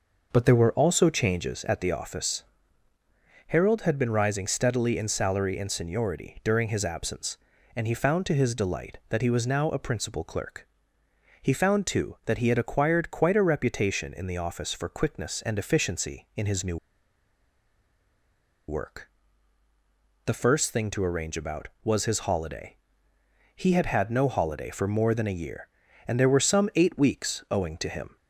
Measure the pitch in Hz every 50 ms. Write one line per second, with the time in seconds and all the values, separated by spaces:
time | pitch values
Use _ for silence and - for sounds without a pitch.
0 | _ _ _ _ _ _ - 123 120 - 123 120 117 113 - - 139 170 175 -
1 | 185 160 - - - 101 90 87 78 65 62 - - - 101 - 92 90 78 58
2 | - - - - - - - - _ _ _ _ _ _ _ _ _ _ _ _
3 | _ _ _ _ _ _ _ - _ - - 160 185 208 226 214 - 175 147 135
4 | 127 117 110 107 104 104 101 104 135 127 - - - 123 123 127 117 120 117 80
5 | 107 107 - - 110 95 95 98 98 95 92 - 101 98 - - 90 82 85 113
6 | 117 101 80 - - - - - _ 110 110 113 117 104 113 104 98 85 82 82
7 | - - - - - - - _ _ _ _ _ _ _ - 117 110 110 117 -
8 | - 135 156 180 190 - 170 139 135 120 117 123 101 92 85 60 - - - -
9 | _ _ - 110 123 120 120 120 117 123 135 143 147 160 - 139 - - 123 104
10 | - - - 80 - - - 82 - - _ - - _ _ _ _ _ _ _
11 | _ _ _ _ _ _ _ _ - - 131 - 185 190 202 208 190 - - 104
12 | 76 - - _ _ - 113 107 117 117 117 117 113 - - - 143 156 165 170
13 | 160 - - - 160 170 196 214 202 170 151 - - 117 - - 107 98 92 -
14 | - 71 - - 95 92 90 87 85 87 - - 82 - - - 85 87 _ -
15 | - 151 _ - 78 - - - - 113 110 101 - - 160 151 - - 113 -
16 | - - 69 64 _ _ _ - 107 101 101 90 92 90 85 82 _ _ _ _
17 | _ _ _ _ _ _ _ _ _ _ _ _ _ _ _ _ _ _ _ _
18 | _ _ _ _ _ _ _ _ _ _ _ _ _ - 76 76 - - _ -
19 | - _ _ _ _ _ _ _ _ _ _ _ _ _ _ _ _ _ _ _
20 | _ _ _ _ _ - 113 - - 120 143 156 - - - 117 110 104 - 104
21 | 95 90 87 85 80 80 80 82 76 78 76 78 - - _ _ _ 110 110 104
22 | - 117 107 - - - 92 82 80 78 - - - - - _ _ _ _ _
23 | _ _ _ _ _ _ _ _ _ _ _ - - 185 180 180 170 - - 110
24 | 98 110 117 127 139 131 - - 85 80 73 64 64 - - - 98 98 104 110
25 | 113 113 113 117 110 104 95 85 82 65 52 - - _ _ _ _ _ _ -
26 | - - 113 127 131 131 135 135 - - - 202 208 208 _ 165 170 180 - -
27 | 143 127 - _ - - - - - _ - 104 90 80 80 - - - - 85
28 | 55 - - _ _